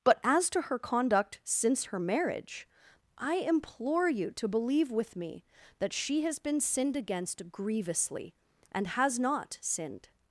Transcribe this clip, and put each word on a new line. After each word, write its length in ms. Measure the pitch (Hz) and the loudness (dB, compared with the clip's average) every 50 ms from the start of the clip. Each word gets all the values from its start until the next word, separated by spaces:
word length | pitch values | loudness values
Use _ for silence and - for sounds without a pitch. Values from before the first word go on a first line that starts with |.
| _ | _
But 160 | 254 - - - | 8 6 8 6
as 260 | 233 277 339 359 - | 4 4 4 4 2
to 100 | - 370 | 0 0
her 180 | 285 - 254 233 | 0 0 -4 -4
conduct 600 | - - 240 240 254 254 214 196 208 _ - - _ | -2 0 0 2 4 4 4 2 2 _ -10 -16 _
since 420 | - - - - 233 269 247 - | -2 0 2 4 2 2 2 -2
her 140 | - - 185 | -4 -4 -2
marriage, 680 | 175 175 196 302 359 - - - - - - - - _ _ _ - - - _ _ _ _ | 0 0 0 0 0 0 -2 -4 -8 -10 -14 -14 -16 _ _ _ -20 -20 -20 _ _ _ _
I 180 | - 240 277 339 | -8 -4 -2 -2
implore 720 | 381 - 302 330 311 - - - - 233 269 311 339 359 349 | 0 2 2 2 0 0 -4 -12 -6 -2 0 2 2 2 2
you 220 | 285 208 170 - | 2 0 -2 -4
to 160 | - - 233 | -4 -4 -4
believe 440 | 208 190 226 233 247 277 302 320 262 | 0 0 0 0 2 2 2 2 2
with 240 | 226 220 220 - - | 0 -2 -2 -2 -6
me 300 | 180 170 160 - 175 _ _ _ - - - _ _ | -8 -8 -8 -10 -12 _ _ _ -20 -20 -20 _ _
that 140 | 196 202 - | -4 -4 -2
she 300 | - - - 285 311 302 | -4 -2 0 0 0 0
has 160 | 330 302 - | 0 -4 -4
been 200 | - 294 294 294 | -2 -2 0 0
sinned 360 | - - - 262 262 277 262 | 0 0 0 0 0 0 -2
against 560 | 285 208 - 190 180 185 - - - 185 175 | -4 -4 -4 -4 -4 -4 -6 -8 -10 -12 -14
grievously, 840 | - - 196 214 220 226 185 175 165 - - - 143 135 - 175 _ _ _ _ _ _ _ _ | -8 -6 -4 -2 -2 -2 -2 -2 0 -2 -2 -2 -4 -8 -10 -10 _ _ _ _ _ _ _ _
and 160 | - 190 202 | -6 -4 -4
has 320 | 175 - 247 262 285 240 240 | -2 0 0 0 0 0 0
not 380 | 254 254 294 - - - - - | 0 0 0 -2 -4 -8 -14 -10
sinned. 480 | - - - - 160 143 - - - _ _ _ _ _ | -4 -4 -4 -4 -4 -8 -10 -14 -16 _ _ _ _ _